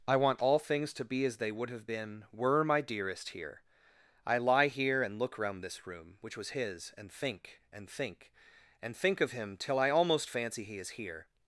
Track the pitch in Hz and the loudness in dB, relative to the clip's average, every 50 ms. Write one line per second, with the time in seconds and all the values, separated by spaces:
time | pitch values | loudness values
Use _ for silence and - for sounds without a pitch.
0 | - - 131 135 139 135 127 - 120 131 143 151 - - 151 147 151 147 - - | 2 4 4 6 6 4 4 4 4 4 4 4 4 0 0 0 0 -4 -4 -8
1 | 127 110 131 131 135 131 117 - 117 107 107 110 123 117 123 113 107 - 113 110 | -6 -4 0 0 0 0 0 -2 -4 -4 -2 -4 -4 -6 -6 -10 -8 -8 -6 -6
2 | 110 107 107 107 - - - 110 123 131 139 151 156 156 147 151 147 - 113 104 | -6 -8 -10 -14 -16 -16 -6 0 2 4 4 4 4 4 4 2 2 0 -4 -2
3 | 98 95 90 - - - - 90 80 73 - - _ _ _ _ _ _ _ _ | -2 -4 -4 -6 -8 -12 -10 -10 -10 -10 -12 -14 _ _ _ _ _ _ _ _
4 | _ _ _ _ _ - 117 123 120 123 127 139 143 143 123 135 135 135 135 135 | _ _ _ _ _ 0 0 2 4 6 6 6 6 4 2 0 0 2 2 0
5 | 123 101 104 107 123 123 - - 107 101 98 92 90 90 - - - 92 87 85 | 0 -2 0 -2 -2 -2 -2 -4 -4 -4 -4 -6 -8 -10 -10 -10 -10 -12 -12 -12
6 | 82 82 92 _ - 113 - 113 101 - - 143 123 104 92 82 - - - - | -12 -18 -18 _ -12 -12 -10 -8 -10 -6 -4 -4 -4 -4 -6 -10 -12 -14 -14 -14
7 | 107 98 - - 147 135 107 90 - - - _ _ _ - 104 101 92 - - | -16 -16 -8 -4 -4 -4 -4 -6 -14 -20 -20 _ _ _ -16 -16 -14 -12 -6 -6
8 | 139 110 87 _ - - _ _ - - - - - _ _ _ - 117 117 - | -6 -6 -6 _ -20 -20 _ _ -20 -20 -20 -20 -20 _ _ _ -10 -10 -4 2
9 | - 185 196 - 165 123 120 120 107 101 98 - - - 135 131 131 139 143 165 | 2 2 4 4 2 0 2 -6 -6 -6 -6 -8 -2 0 2 4 4 6 6 6
10 | 175 170 160 143 - - - 123 120 117 - - 104 101 107 98 92 - - - | 6 6 4 2 2 -2 -4 -2 -2 -2 -4 -8 -8 -8 -8 -8 -8 -10 -8 -8
11 | 110 92 82 80 80 _ _ _ _ | -8 -8 -8 -10 -14 _ _ _ _